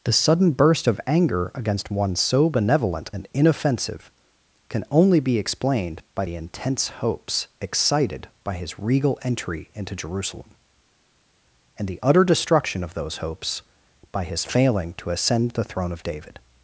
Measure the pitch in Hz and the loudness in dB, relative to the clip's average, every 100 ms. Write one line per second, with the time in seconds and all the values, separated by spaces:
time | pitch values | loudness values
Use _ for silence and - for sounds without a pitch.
0 | - - - 170 185 127 151 160 - 101 | 2 2 4 4 4 6 4 6 2 0
1 | - 160 170 90 90 - 107 101 - 101 | 0 2 2 2 -2 -4 -2 -2 -2 -2
2 | 101 87 - 131 160 135 104 147 110 80 | 0 0 0 2 2 2 2 2 2 -2
3 | - 98 - 131 160 156 147 120 - 90 | -6 -10 -6 4 4 4 0 0 -4 -8
4 | - _ _ _ _ _ _ 113 - 147 | -14 _ _ _ _ _ _ -6 2 4
5 | 190 170 127 120 - - 131 131 87 80 | 6 4 4 0 -2 -2 0 0 -2 -8
6 | _ - 92 85 85 - 131 135 - - | _ -6 -4 -6 -10 -6 -4 -2 -4 -4
7 | 120 92 - - - _ 101 - - 143 | -4 -4 -6 -8 -8 _ -6 -2 0 0
8 | 139 - - _ - 87 85 - 104 135 | 0 -4 -14 _ -8 -6 -8 -6 0 2
9 | 139 - 127 117 - 80 76 107 98 92 | 2 -2 -4 -4 -4 -8 -10 -10 -8 -8
10 | 78 95 - - - _ _ _ _ _ | -6 -6 -6 -10 -18 _ _ _ _ _
11 | _ _ _ _ _ _ _ - 98 90 | _ _ _ _ _ _ _ -8 -6 -2
12 | 127 165 185 160 - 160 - 92 87 - | 4 4 4 2 4 2 2 -6 -6 -6
13 | 76 - 80 80 - - _ _ _ _ | -6 -6 -6 -6 -8 -10 _ _ _ _
14 | - 98 85 85 - 123 131 104 82 92 | -8 -6 -4 -6 -2 2 2 2 -4 -8
15 | - 87 - 120 120 117 104 - 87 85 | -6 -2 0 2 0 -2 -4 -4 -4 -4
16 | - 78 - - _ _ | -8 -8 -12 -20 _ _